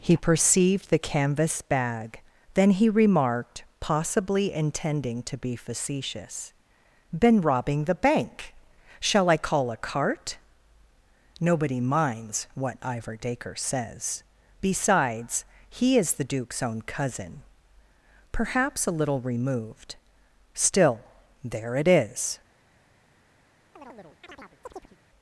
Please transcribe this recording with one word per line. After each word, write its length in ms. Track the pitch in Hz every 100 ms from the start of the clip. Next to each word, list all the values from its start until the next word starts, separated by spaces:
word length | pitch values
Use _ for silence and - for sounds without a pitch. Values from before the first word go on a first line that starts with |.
He 140 | - 170
perceived 720 | - 165 - 196 185 196 -
the 80 | 160
canvas 640 | - 151 139 143 160 -
bag. 600 | - 139 123 117 113 - - _ _
Then 160 | - 196
he 180 | 190 226
remarked, 720 | 208 220 175 127 120 - - - _
possibly 720 | - 156 165 - 185 196 202
intending 720 | 151 151 - 160 147 127 117
to 160 | - 135
be 180 | 127
facetious: 1000 | 120 - 117 - 139 - - - - - _ _ _ _ _ _
"Been 260 | 165 240 220
robbing 440 | 156 127 135 147
the 100 | 151
bank? 640 | 175 269 285 123 - - - _ _ _ -
Shall 300 | - 208 180
I 80 | 160
call 320 | - 151 123
a 80 | 113
cart?" 600 | - 143 156 311 - - _ _ _ _ _ _ _ _ _ -
Nobody 400 | 165 170 151 127
minds 680 | 123 151 147 110 110 104 -
what 220 | - 131 -
Ivor 360 | 127 120 - 110
Dacre 400 | 123 120 - -
says. 680 | - 135 117 123 - - _ _ _ _
Besides, 840 | 190 185 - 185 131 113 120 - - - -
he 300 | - 254 254
is 160 | 165
the 160 | - 135
Duke's 320 | 135 117 -
own 220 | 123 110
cousin. 580 | - - 139 - 90 147 - _ _ _ _ _ _ _ _
Perhaps 540 | - 226 254 269 - -
a 60 |
little 280 | 165 147 139
removed; 760 | 127 120 127 127 110 - - - _ _ _ _ _
still, 460 | - - 202 156 110 - - _ _
there 320 | 120 117 117 127
it 120 | 156
is. 500 | 175 104 - - - _ _ _ _ _ _ _ _ _ _ _ _ _ 359 262 233 165 _ 349 - 202 _ 440 392 - - _ _